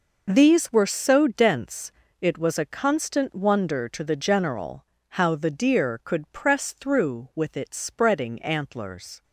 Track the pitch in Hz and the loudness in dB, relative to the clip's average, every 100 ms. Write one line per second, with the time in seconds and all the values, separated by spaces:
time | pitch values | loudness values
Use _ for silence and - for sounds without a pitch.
0 | _ _ - 196 294 339 - 226 196 - | _ _ 0 6 8 6 4 2 2 -2
1 | - 269 302 - 226 135 - - - _ | 2 4 4 4 2 2 -6 -14 -16 _
2 | _ _ 175 156 165 165 151 - 277 302 | _ _ -2 0 -2 -2 -6 -2 -2 0
3 | - 285 269 190 202 202 180 139 117 - | -2 -4 -4 -2 2 2 0 -2 -4 -8
4 | 151 147 170 202 170 117 78 69 _ _ | -4 -2 0 0 0 -4 -8 -12 _ _
5 | _ - 175 156 165 143 254 247 131 113 | _ 0 0 2 -2 0 0 2 0 -6
6 | - 160 151 - 285 277 - - 269 277 | -4 -6 -6 -4 0 0 -2 -10 -2 0
7 | 160 117 127 - 156 143 131 - - _ | 0 -4 -10 -6 -6 -6 -10 -10 -12 _
8 | 226 175 117 117 - 160 139 127 98 90 | 0 0 -4 -8 -4 -4 -6 -10 -10 -12
9 | - - _ | -16 -20 _